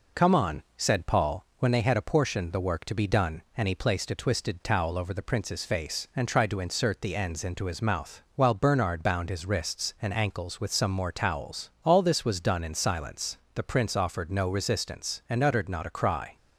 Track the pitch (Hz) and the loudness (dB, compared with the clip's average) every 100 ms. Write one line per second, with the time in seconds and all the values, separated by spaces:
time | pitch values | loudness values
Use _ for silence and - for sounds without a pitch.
0 | _ - 180 180 90 76 - - - 101 | _ 4 6 6 4 -4 -12 -4 0 2
1 | - 101 73 71 _ _ 127 120 113 110 | 4 2 2 -2 _ _ 2 4 4 0
2 | - 160 135 104 85 95 92 82 - 104 | 2 2 2 -2 -2 -2 0 -2 -2 -2
3 | 104 110 85 78 _ - 98 92 120 95 | 2 2 2 -4 _ -2 0 0 0 0
4 | - 113 - 117 - 90 - 101 82 87 | -2 -4 0 0 -2 -6 0 2 2 -2
5 | 87 98 - 127 - 82 - 85 73 - | -4 -6 -2 -4 -2 -8 -2 -4 -2 -8
6 | - - 123 135 107 98 87 - 120 95 | -6 -4 0 2 2 -2 -4 -2 -2 -2
7 | 107 87 92 78 92 87 95 80 110 87 | -4 -2 -2 -4 -6 -4 -4 -2 -2 -2
8 | 73 - _ - 127 104 143 143 95 87 | -6 -18 _ 2 2 4 4 4 2 0
9 | 95 87 87 90 92 95 - - - - | 0 0 -2 -6 -2 -2 -2 -6 -8 -4
10 | 104 107 104 - 87 - 107 - 101 95 | -4 0 -2 -4 -10 -6 -4 0 0 0
11 | 90 - 104 76 - - - _ 160 180 | -2 -2 -2 -2 -6 -12 -12 _ 4 6
12 | 175 156 123 90 98 87 80 80 - 85 | 6 0 0 0 0 -2 -2 -2 0 -2
13 | 69 - - - _ - - 139 110 101 | -6 -8 -10 -10 _ -8 -2 0 2 0
14 | 87 - 82 98 92 98 - 107 - 87 | 0 -2 -2 0 0 0 0 -2 -2 -8
15 | - - _ 120 143 120 95 85 80 - | -8 -8 _ 0 2 2 -2 -6 -6 0
16 | 107 80 58 - _ | 0 0 -6 -16 _